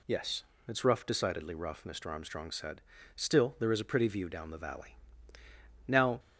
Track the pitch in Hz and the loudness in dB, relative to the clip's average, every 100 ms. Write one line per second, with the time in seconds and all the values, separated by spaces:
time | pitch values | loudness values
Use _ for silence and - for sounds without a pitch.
0 | - 107 - - - _ - 113 127 117 | -2 -4 -2 -8 -8 _ -10 0 2 2
1 | - 113 98 85 78 82 82 78 - 78 | 0 0 0 -2 -6 -6 -6 -8 -12 -10
2 | 85 78 78 78 80 - 78 76 - - | -8 -8 -8 -10 -8 -8 -8 -10 -16 -20
3 | - - - 156 123 - 113 110 107 135 | -20 -10 4 6 4 0 0 2 2 2
4 | 113 98 87 82 78 80 78 65 - - | 2 0 -6 -6 -10 -8 -8 -8 -14 -20
5 | - - - - - - - - - 131 | -20 -20 -20 -20 -20 -20 -20 -16 2 4
6 | 131 120 - | 4 2 -8